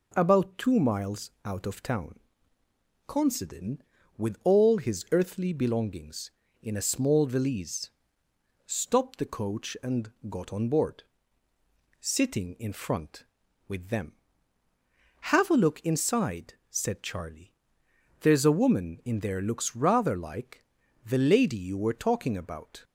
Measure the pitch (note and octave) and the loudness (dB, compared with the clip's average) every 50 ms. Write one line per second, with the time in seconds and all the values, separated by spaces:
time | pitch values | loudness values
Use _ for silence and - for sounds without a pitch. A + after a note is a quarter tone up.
0 | _ _ - F#3 F3 E3+ G3 G3 F3+ F#3+ _ - - B3+ C4 A3+ D3+ A#2+ G#2 G2+ | _ _ 0 2 4 6 6 4 4 0 _ -2 0 2 4 4 4 4 2 0
1 | G2 G2 G#2 - - - _ _ _ G#2 G2 - - G#2 G2 - - - B2+ G2+ | -2 -4 -6 -8 -10 -16 _ _ _ -6 -6 -4 -4 -6 -8 -6 -4 -4 -4 -4
2 | D2+ - - - _ _ _ _ _ _ _ _ _ _ _ _ _ _ _ _ | -4 -10 -16 -20 _ _ _ _ _ _ _ _ _ _ _ _ _ _ _ _
3 | _ - - C#4+ D4+ C#4 - - F#2+ D#2 - - F2+ G2+ C#3 - _ _ _ _ | _ -4 -2 2 2 2 0 -2 -8 -8 -10 -8 -6 -6 -8 -8 _ _ _ _
4 | _ _ _ - G#2+ A2 G2 _ _ F3+ G3 G#3 G#3+ A3+ A3+ G3 C3 B2 G#2 F2 | _ _ _ -4 -4 -4 -4 _ _ 4 6 6 6 6 4 2 0 -4 -4 -4
5 | - _ D#3+ F3 F#3 F3+ - - F3+ F3+ E3+ C3+ B2+ A#2+ A#2 A#2 A2+ G#2 F2 F2 | -2 _ 2 2 2 0 -4 -4 -4 -4 -2 0 0 0 0 0 -2 -2 -6 -10
6 | D2+ D2+ D2+ - - - _ _ _ _ _ _ - A2+ G#2 G2+ - - - - | -14 -14 -14 -14 -16 -16 _ _ _ _ _ _ -8 -6 -6 -4 -2 -4 -2 0
7 | C3 C#3 D3+ D#3 D3+ C3 A#2+ C3 C3 C#3 C3 G2 F2 D#2+ - - - - _ _ | 2 4 4 4 2 2 0 0 0 0 -2 -4 -6 -8 -8 -10 -10 -12 _ _
8 | _ _ _ _ _ _ _ _ _ _ _ _ _ - - - - _ - B3+ | _ _ _ _ _ _ _ _ _ _ _ _ _ -8 -6 -6 -2 _ 2 2
9 | B3+ B3+ - - C#3 - - - G#2+ G2+ G#2 A2+ - - - - - B2+ B2+ B2 | 2 0 -6 -8 -8 -6 -4 -6 -4 -4 -4 -6 -8 -10 -12 -8 -6 -4 -2 -2
10 | A2 A2 _ _ - G#2 F#2+ F2+ F2 - F#2+ G2+ A2+ A#2 C#3+ D#3 A#2 D2+ - - | -4 -6 _ _ -12 -10 -8 -10 -10 -6 -4 -4 -2 2 2 2 2 0 -4 -14
11 | _ _ _ _ _ _ _ _ _ _ _ _ _ _ _ _ _ _ _ _ | _ _ _ _ _ _ _ _ _ _ _ _ _ _ _ _ _ _ _ _
12 | - - - - C4+ B3+ - A2 F2+ F2 F2 - A#2 G#2+ F#2+ - - - B2+ F2+ | -8 -4 0 0 0 0 0 -6 -6 -6 -10 -8 -8 -8 -8 -8 -4 -4 -4 -4
13 | D#2 - - - _ _ _ _ _ _ _ _ _ - G2 F#2 F2 F#2+ A2+ G#2+ | -4 -10 -18 -20 _ _ _ _ _ _ _ _ _ -8 -8 -8 -6 -4 -4 -4
14 | E2+ D2+ _ _ _ _ _ _ _ _ _ _ _ _ _ _ _ _ _ _ | -4 -6 _ _ _ _ _ _ _ _ _ _ _ _ _ _ _ _ _ _
15 | _ _ _ _ - - C#4+ E4+ G4 - F4 B3+ F3+ D#3 D3+ - - E3 D#3+ D#3 | _ _ _ _ -2 2 4 4 4 4 4 4 4 2 0 0 -2 -2 -2 0
16 | - - A#3+ A#3+ G3 A#2 E2+ F2 - - - _ _ _ - - - A#2 G2 - | 0 0 0 0 0 -2 -4 -6 -10 -16 -20 _ _ _ -8 -4 -4 -4 -6 -6
17 | - - - F#2+ E2+ D#2+ D#2+ D#2 F2 _ _ _ _ _ _ _ _ _ _ _ | -8 -10 -8 -8 -10 -10 -14 -16 -20 _ _ _ _ _ _ _ _ _ _ _
18 | _ _ _ _ - D3+ D#3 C#3 C3 D3+ D3 F3+ B3 C#4 G3 G#2+ F2 E2 E2 - | _ _ _ _ 4 4 6 8 6 4 6 6 4 4 4 2 0 -4 -10 -8
19 | _ B2 A2+ G#2 F#2+ G#2 F#2+ F#2+ F#2+ G#2+ A#2 - - - - A2+ C3 F3 A3 B3+ | _ -4 -2 -2 -2 -2 -2 -2 -2 -2 -2 -2 -4 -8 -4 0 2 4 4 4
20 | A3+ D#3 G#2 F2 E2 D#2 D#2 G2+ - _ - _ _ _ _ _ _ _ _ _ | 2 0 -2 -2 -4 -8 -8 -10 -10 _ -20 _ _ _ _ _ _ _ _ _
21 | _ G#2+ C3 C3 C3+ C#3+ F#3 B3+ C4 F3 A#2+ G2 F2+ F#2 G2 G2 G#2 A2+ A#2 _ | _ 0 2 2 6 6 6 6 4 2 0 -6 -6 -6 -4 -2 -2 -2 -2 _
22 | - A3+ A#3+ A#3 - B2+ G#2+ F#2 E2+ E2+ E2 D#2 D#2+ _ - - - _ | 0 0 0 0 0 -4 -4 -4 -6 -8 -10 -10 -12 _ -20 -20 -20 _